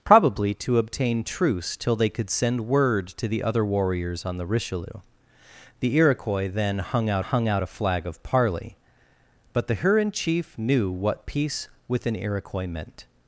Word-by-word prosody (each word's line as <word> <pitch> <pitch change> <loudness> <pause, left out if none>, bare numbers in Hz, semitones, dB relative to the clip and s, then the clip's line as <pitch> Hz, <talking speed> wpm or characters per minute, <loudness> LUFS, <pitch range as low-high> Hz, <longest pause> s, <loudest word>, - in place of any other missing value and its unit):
Probably 105 - +7
to 115 +5 0
obtain 115 0 0
truce 115 - -1
till 120 - +1
they 110 -1 +3
could 110 -2 -5
send 120 0 0
word 125 -8 +3
to 115 +5 -5
the 110 +1 -2
other 110 0 +1
warriors 95 -4 -1
on 90 -1 -4
the 90 - -5
Richelieu, 95 -4 -4 0.8
the 125 +2 0
Iroquois 115 -11 +3
then 100 0 -1
hung 110 +5 -1
out 95 -2 0
hung 115 +4 0
out 100 -2 +1
a - - -2
flag 90 -3 -2
of 85 -2 -9
parley; 120 -10 0 0.8
but 120 - 0
the 115 - +1
Huron 205 - +3
chief 170 -4 -2
knew 115 -3 +1
what 95 +4 -2
peace 145 0 -3 0.2
with 125 0 -2
an 115 -2 0
Iroquois 100 -1 -4
meant. 80 -3 -10
110 Hz, 170 wpm, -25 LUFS, 95-125 Hz, 0.8 s, Probably